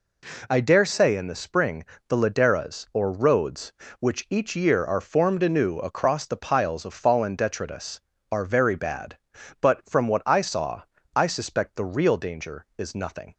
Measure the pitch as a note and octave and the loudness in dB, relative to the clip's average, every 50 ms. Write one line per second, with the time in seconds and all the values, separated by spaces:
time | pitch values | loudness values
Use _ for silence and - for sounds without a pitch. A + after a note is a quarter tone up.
0 | _ _ _ _ - - - - - - C3 C3 B2 A2 E3+ G3 G3+ - - - | _ _ _ _ -20 -18 -18 -18 -6 0 0 0 4 6 6 6 6 2 2 4
1 | G#3 C#3+ G#2 F#2+ F#2 F2+ E2+ - - - - F3+ E3+ A2 E2 D#2+ - - - _ | 4 4 4 0 -2 -6 -8 -10 -14 -2 -2 0 0 0 -4 -8 -14 -16 -20 _
2 | _ _ B2+ A#2+ A2+ G#2+ G2+ B2 B2+ B2 G2+ E2 - - - - - _ _ A2 | _ _ 0 2 2 2 4 4 4 4 4 2 -2 -6 -12 -16 -18 _ _ 0
3 | G2+ G2 F#2 G2 A#2+ D3+ C#3 G2 D#2+ C2+ B1+ - - - _ _ - - - _ | 0 0 0 2 4 4 4 4 2 -2 -6 -10 -16 -18 _ _ -20 -20 -10 _
4 | - B2 - - - _ G3 G#3+ A3 - - E3+ F3+ E3+ B2+ F#2 E2 C2+ G2 F#2+ | -2 -2 -2 -2 -6 _ -4 -4 -4 -4 -6 -2 2 2 2 2 0 -2 -2 -4
5 | - - - D3+ E3+ F#3 G3 F3+ F3+ E3+ E3 D#3 A#2+ F#2 E2 D2+ - F#2 - - | -4 -2 0 2 2 2 2 0 0 0 2 2 0 0 -2 -4 -8 -8 -6 0
6 | - C3 C#3+ D3 - _ - - - - C#3 C3 G#2+ E2+ E2 E2+ - F#2+ - - | 0 0 0 0 -4 _ -8 -8 -2 0 0 0 2 0 -4 -6 -10 -12 -16 0
7 | - A#2+ B2 A#2+ A2+ G2+ G2 G2 A2 G#2+ - - F#2+ D#2 D#2+ - - - - - | 2 4 4 4 2 -2 -2 -2 -2 -2 -2 -6 -10 -10 -10 -14 -12 -14 -16 -16
8 | _ _ _ _ _ _ G#2+ G#2 G2 F#2 A#2 B2 C3 A#2 G2 E2+ - D#2+ C#2+ C2 | _ _ _ _ _ _ -4 -4 -2 0 2 2 2 2 0 -2 -4 -6 -6 -8
9 | - - - _ _ _ _ - - - - _ - C3+ B2 - _ _ - C#3 | -12 -16 -18 _ _ _ _ -20 -20 -20 -6 _ 4 4 4 2 _ _ 0 2
10 | B2 A2+ G#2+ G#2 - - D3 G3 F#3+ - - F#2 D#2 C2+ A#1 - - _ _ _ | 2 2 0 0 2 2 2 2 2 -2 -4 -4 -4 -4 -6 -8 -14 _ _ _
11 | _ _ _ C3+ E3 F3 - - A#2 - _ A#2 G2 - _ - G2+ F#2 F#2 C3 | _ _ _ 0 0 0 -2 -6 -8 -4 _ -4 -4 -4 _ -8 -8 -4 -4 0
12 | F3 F3 A#2 F2+ G2+ F2+ E2+ D#2+ - E2 D2 D2+ _ _ _ - G2 E2 - G2 | 2 2 2 0 -2 -8 -8 -8 -12 -14 -14 -16 _ _ _ -10 -10 -8 -6 -8
13 | F#2 E2 - - - - - | -8 -8 -8 -14 -16 -16 -20